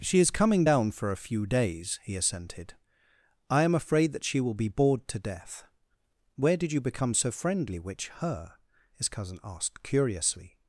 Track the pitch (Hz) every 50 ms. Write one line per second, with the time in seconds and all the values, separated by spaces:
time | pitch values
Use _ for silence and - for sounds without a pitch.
0 | - - - 185 180 - - - 208 220 214 185 165 156 147 131 110 107 - -
1 | 113 101 98 - - - 117 107 104 98 123 127 120 95 82 82 87 98 - -
2 | - - 98 92 - - - 90 87 87 - 92 85 - - _ _ _ _ _
3 | _ _ _ _ _ _ _ _ _ _ 127 147 160 170 170 156 - - 156 156
4 | 160 156 135 - - - - 135 127 123 110 104 113 107 - - 139 139 135 120
5 | - - - 107 - 104 95 - - - - - - _ _ _ _ _ _ _
6 | _ _ _ _ _ _ _ - 131 156 180 170 175 160 151 147 127 131 - -
7 | 139 123 110 - - 123 - - - 175 196 190 143 101 90 85 85 95 95 -
8 | - - - - 165 170 131 78 85 - - _ _ _ _ _ _ _ _ _
9 | 123 - - - 101 90 92 85 - 107 90 82 - - _ - - - 135 139
10 | 139 123 98 85 - - - 90 92 90 _ _ _